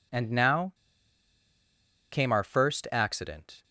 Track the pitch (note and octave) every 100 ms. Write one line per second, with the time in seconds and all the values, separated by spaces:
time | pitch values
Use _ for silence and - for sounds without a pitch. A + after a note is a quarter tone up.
0 | _ A#2+ A2+ A#2+ B2+ D3+ F#3 _ _ _
1 | _ _ _ _ _ _ _ _ _ _
2 | _ - C3 A2 G2 - C#3 - - A#2+
3 | G#2+ - F2 D2+ - - _